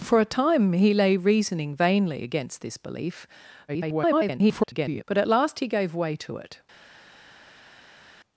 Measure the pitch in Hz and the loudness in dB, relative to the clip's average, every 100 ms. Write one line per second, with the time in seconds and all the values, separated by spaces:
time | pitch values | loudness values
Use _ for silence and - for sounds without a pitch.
0 | - 233 214 - 294 320 196 175 208 202 | 2 2 2 0 2 4 4 4 4 4
1 | 196 190 185 214 202 170 147 143 175 202 | 4 4 2 2 0 -4 -6 0 2 4
2 | 185 143 120 151 123 - 113 - - - | 0 -2 -4 -6 -6 -10 -12 -12 -12 -8
3 | 160 - - - - - - 147 160 156 | -8 -8 -20 -20 -20 -20 -8 -6 -4 0
4 | 330 311 - 127 214 - - - 139 117 | 2 2 0 2 2 2 -4 -2 -4 -6
5 | - 196 202 226 302 - 254 214 190 170 | -2 -2 2 2 0 -4 -4 -2 -4 -4
6 | 165 151 - - - - _ - - - | -6 -6 -10 -12 -14 -20 _ -20 -20 -20
7 | - - - - - - - - - - | -20 -20 -20 -20 -20 -20 -20 -20 -20 -20
8 | - - _ | -20 -20 _